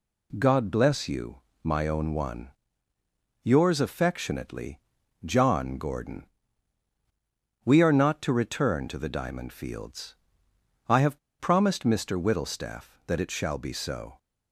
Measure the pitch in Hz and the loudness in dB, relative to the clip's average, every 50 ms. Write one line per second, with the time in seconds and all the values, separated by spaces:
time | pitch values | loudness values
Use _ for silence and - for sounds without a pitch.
0 | _ _ _ _ _ _ - 104 117 131 135 135 117 95 - 110 123 147 139 - | _ _ _ _ _ _ -4 2 4 4 4 4 0 0 2 4 4 4 2 0
1 | - - 71 62 57 58 65 - _ _ _ _ - 80 76 76 78 78 78 78 | -4 -4 -4 -6 -6 -8 -12 -18 _ _ _ _ -2 0 0 0 0 0 0 -2
2 | 78 78 76 73 71 65 58 58 60 65 _ _ _ _ _ _ _ _ _ _ | -2 -2 -2 -2 -4 -4 -6 -10 -14 -16 _ _ _ _ _ _ _ _ _ _
3 | _ _ _ _ _ _ _ _ _ 113 123 147 170 180 165 143 131 98 - - | _ _ _ _ _ _ _ _ _ 4 4 6 6 4 2 0 -2 -4 0 0
4 | 175 175 - - - - 73 67 - - 62 62 58 65 69 _ _ _ _ _ | 0 0 0 -2 -6 -4 -4 -6 -6 -10 -10 -10 -10 -10 -12 _ _ _ _ _
5 | _ _ _ _ - 80 - 123 127 131 101 69 65 65 67 - - 73 65 62 | _ _ _ _ -10 0 2 4 4 4 2 0 -2 -4 -8 -6 -6 -6 -6 -6
6 | 60 - 58 - - _ _ _ _ _ _ _ _ _ _ _ _ _ _ _ | -8 -10 -12 -14 -16 _ _ _ _ _ _ _ _ _ _ _ _ _ _ _
7 | _ _ _ _ _ _ _ _ _ _ _ _ _ 113 139 160 170 160 147 135 | _ _ _ _ _ _ _ _ _ _ _ _ _ 4 6 6 6 6 6 6
8 | 139 147 156 _ - - 127 120 113 - - - 151 120 85 71 65 65 - 69 | 4 4 0 _ -2 0 0 0 0 -2 -2 -2 0 0 0 -2 -4 -6 -6 -6
9 | 73 76 64 73 65 64 65 64 62 64 - - - 62 58 55 53 57 - - | -6 -4 -4 -6 -6 -6 -8 -8 -10 -12 -12 -10 -10 -10 -8 -10 -12 -12 -14 -14
10 | - - - _ _ _ _ _ _ _ _ _ _ _ _ _ _ - 117 131 | -16 -16 -18 _ _ _ _ _ _ _ _ _ _ _ _ _ _ 2 4 4
11 | 143 147 - _ _ _ _ _ - - 175 190 208 202 180 - - 123 113 98 | 4 2 0 _ _ _ _ _ 0 2 4 4 4 2 0 2 2 2 2 2
12 | - - 101 90 85 107 110 82 67 - - - - 57 57 57 - _ _ _ | 0 -4 -4 0 0 0 0 0 -2 -6 -8 -8 -8 -10 -10 -14 -16 _ _ _
13 | _ - 87 78 90 - - - 104 80 73 67 64 65 64 - - - 69 58 | _ -4 -2 -2 -2 -4 -4 -4 -4 -4 -4 -4 -6 -8 -8 -6 -6 -6 -8 -8
14 | 55 58 - _ _ _ _ _ _ _ | -10 -14 -16 _ _ _ _ _ _ _